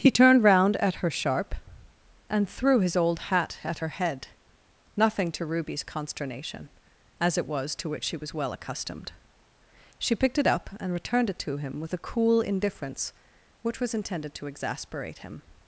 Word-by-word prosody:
He 270 - +10
turned 255 -1 +9
round 195 0 +7
at 195 -2 +1
her 170 - -1
sharp, - - -1 0.7
and 205 -2 +1
threw 265 +2 +4
his 180 -2 +1
old 170 -1 +2
hat 180 -3 +1
at 165 - -4
her 160 - -1
head; 160 -5 -3 0.7
nothing 210 -5 +3
to 170 - -4
Ruby's 160 -2 -3
consternation, 145 -2 -7 0.5
as 175 -1 +3
it - - -1
was 145 -1 -2
to 165 - -6
which 150 - -5
she 165 - -1
was 150 0 -9
well 145 -4 -3
accustomed. - - -7 0.9
She 235 - +2
picked 265 +5 +1
it 285 - +3
up, - - +2
and 185 -4 -4
returned 230 +5 +1
it 185 - -7
to 140 -2 -4
him 145 0 -6
with 160 +2 -8
a 180 - -5
cool 230 -1 +3
indifference 200 -2 -3 0.5
which 230 +2 -3
was 245 -1 -1
intended 175 -9 -5
to 145 - -8
exasperate 145 0 -7
him. - - -13
180 Hz, 175 wpm, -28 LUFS, 155-220 Hz, 0.9 s, He